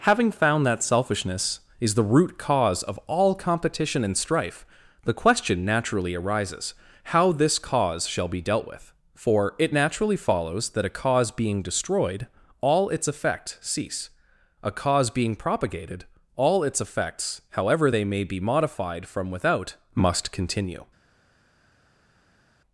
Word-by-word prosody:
Having 215 +2 +5
found 155 -7 +3
that 115 -2 +2
selfishness 105 -6 0 0.2
is 115 -3 +2
the 110 -2 +2
root 160 +9 +4
cause 130 -11 +2
of 100 +1 -8
all 190 0 +3
competition 165 -6 -1
and 95 -2 -1
strife - - -1 0.4
the 115 - 0
question 115 - +3
naturally 105 -4 -1
arises 100 +2 -3 0.4
how 175 +2 +7
this 155 -1 +3
cause 85 -10 0
shall 90 -3 -2
be 90 +1 -6
dealt - - 0
with, - - -17 0.2
for 100 -2 +1
it 160 -1 +2
naturally 155 +8 +2
follows 90 - -1
that 105 -2 -2
a 95 - -6
cause 125 -4 +2
being 105 -4 -2
destroyed, 125 - -1 0.3
all 155 +9 +4
its 160 -1 -1
effects 150 +1 -4
cease; - - -4 0.5
a - - -2
cause 140 -3 +2
being 115 -2 -1
propagated, 100 - -5 0.3
all - - +3
its - - 0
effects, - - -4 0.2
however 150 -3 +4
they 110 -5 +2
may 100 0 -2
be 95 0 -7
modified 100 - -1
from 95 -1 -6
without, 90 -1 -1 0.2
must - - +2
continue. 90 -1 -5
115 Hz, 140 wpm, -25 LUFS, 100-155 Hz, 0.5 s, how